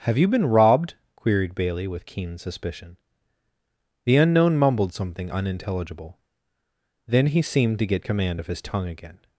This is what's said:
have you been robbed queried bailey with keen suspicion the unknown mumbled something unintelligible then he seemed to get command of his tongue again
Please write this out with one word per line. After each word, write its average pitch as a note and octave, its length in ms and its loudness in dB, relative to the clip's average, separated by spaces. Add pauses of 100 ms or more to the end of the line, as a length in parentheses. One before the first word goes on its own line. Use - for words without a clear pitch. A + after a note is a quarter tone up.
have A2 120 0
you E3+ 100 4
been G#3+ 200 0
robbed A2+ 480 4 (200)
queried G2 380 -2
bailey F2+ 340 -4
with F2 200 -8
keen F2 320 -10
suspicion F2 580 -10 (1080)
the B2 100 4
unknown E3 420 4
mumbled B2 380 2
something F2+ 340 -6
unintelligible F2+ 880 -6 (920)
then B2+ 200 2
he D3+ 160 2
seemed A2+ 380 0
to A2 60 2
get F#2+ 200 -2
command F#2 360 -2
of E2+ 100 -8
his F2 140 -6
tongue F#2+ 280 -4
again E2+ 320 -14 (180)